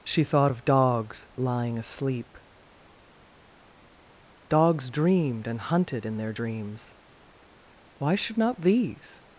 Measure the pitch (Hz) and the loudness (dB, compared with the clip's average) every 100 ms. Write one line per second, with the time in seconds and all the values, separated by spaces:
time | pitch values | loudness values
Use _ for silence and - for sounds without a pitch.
0 | - - 143 147 139 117 - 135 131 120 | -2 0 2 4 2 0 2 4 4 2
1 | 107 - - - 123 123 120 117 113 - | -4 -12 -14 -4 -2 -2 -2 -4 -8 -6
2 | 135 127 - - - - - - - - | -4 -4 -8 -18 -20 -20 -20 -20 -20 -20
3 | - - - - _ - - - - - | -20 -20 -20 -20 _ -20 -20 -20 -20 -20
4 | - - - - - 151 165 156 127 131 | -20 -20 -20 -20 0 4 4 2 -2 0
5 | 170 190 147 113 113 117 - 170 180 123 | 4 4 2 -2 -6 -8 0 0 2 -2
6 | 110 110 110 107 117 110 104 110 - - | -4 -4 -6 -4 -4 -4 -8 -10 -16 -20
7 | - - - - - - - - - - | -20 -20 -20 -20 -20 -20 -20 -20 -20 -6
8 | 143 202 - 226 226 240 170 233 175 - | -2 -2 -2 0 0 2 2 2 0 -6
9 | - - - | -16 -20 -20